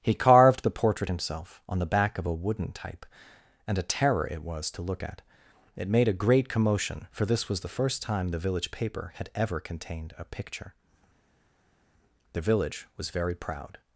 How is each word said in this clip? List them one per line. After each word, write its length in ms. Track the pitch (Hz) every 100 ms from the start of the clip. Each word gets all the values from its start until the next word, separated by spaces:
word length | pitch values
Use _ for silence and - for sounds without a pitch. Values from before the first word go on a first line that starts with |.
He 120 | -
carved 480 | 110 127 123 131 123
the 80 | 107
portrait 400 | - 90 85 92
himself, 520 | 87 - 80 82 - -
on 120 | 92
the 60 | 85
back 320 | 101 104 -
of 80 | 87
a 80 |
wooden 360 | 82 95 113 -
type, 340 | - 87 85 - - - - _ _ -
and 100 | 95
a 60 |
terror 460 | - - 139 98 -
it 160 | 78
was 260 | 80 80 -
to 120 | -
look 200 | 87 92
at. 200 | - - _ _ _ _ _
It 140 | - 92
made 180 | 113 113
a 160 | 92
great 260 | 107 131 131
commotion, 600 | 113 107 104 - - -
for 160 | - 104
this 220 | 117 -
was 120 | 95
the 80 | -
first 320 | - 131 -
time 280 | - 104 90
the 100 | 85
village 320 | 95 90 -
paper 420 | - - - 87 -
had 120 | -
ever 240 | - 110 82
contained 560 | - 82 - 82 80 -
a 80 |
picture. 500 | 82 - - - - _ _ _ _ _ _ _ _ _ _ _ _ _ _ _ _
The 80 | 87
village 460 | 85 110 76 - - -
was 140 | 82
very 240 | 87 87
proud. 420 | 87 - 71 - - _